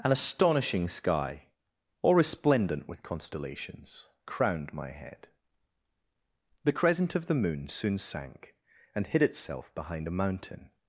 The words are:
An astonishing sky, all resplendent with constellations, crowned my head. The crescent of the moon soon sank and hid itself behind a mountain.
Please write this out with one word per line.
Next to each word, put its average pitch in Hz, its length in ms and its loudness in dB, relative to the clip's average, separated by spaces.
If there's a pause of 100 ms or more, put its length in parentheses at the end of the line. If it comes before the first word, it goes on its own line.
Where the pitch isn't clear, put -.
An 135 80 4
astonishing 131 760 2
sky, 73 600 0 (520)
all 180 140 6
resplendent 117 720 4
with - 160 -14
constellations, - 1040 -8 (160)
crowned 85 480 -2
my 69 160 -8
head. 69 380 -16 (1400)
The 147 100 2
crescent 170 400 2
of 165 140 -4
the 160 80 0
moon 80 320 -2
soon 98 320 -2
sank - 560 -4 (400)
and 101 100 -2
hid 156 160 2
itself - 540 0
behind 80 340 -6
a - 20 -4
mountain. 95 600 -4 (180)